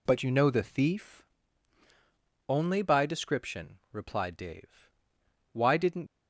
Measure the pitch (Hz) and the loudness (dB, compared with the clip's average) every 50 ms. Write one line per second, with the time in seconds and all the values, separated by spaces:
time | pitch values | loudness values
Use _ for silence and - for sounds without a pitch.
0 | _ - 127 - - 131 127 135 143 143 123 117 101 - _ - 135 156 185 214 | _ 2 0 2 2 2 4 4 4 4 4 2 -2 -2 _ 0 2 2 0 -2
1 | - - - - _ _ _ _ _ _ _ _ _ _ _ _ _ _ _ _ | -8 -16 -20 -20 _ _ _ _ _ _ _ _ _ _ _ _ _ _ _ _
2 | _ _ _ _ _ _ _ _ _ - 135 147 160 175 190 202 208 180 147 139 | _ _ _ _ _ _ _ _ _ -2 0 0 2 0 0 -2 2 2 4 2
3 | 143 147 160 - - - 147 123 - - - - 82 107 101 - _ _ - 107 | 2 0 -4 -8 -4 -4 -4 -4 -4 -8 -12 -12 -12 -14 -18 -20 _ _ -12 -12
4 | 98 - - 107 92 90 90 - 92 85 80 87 - _ _ _ _ _ _ _ | -12 -6 -4 -4 -4 -4 -8 -10 -12 -12 -12 -14 -18 _ _ _ _ _ _ _
5 | _ _ _ _ _ _ _ _ _ _ _ 113 117 123 147 165 180 175 - 180 | _ _ _ _ _ _ _ _ _ _ _ 0 2 2 2 2 0 -2 -2 -4
6 | 156 - _ _ _ | -12 -12 _ _ _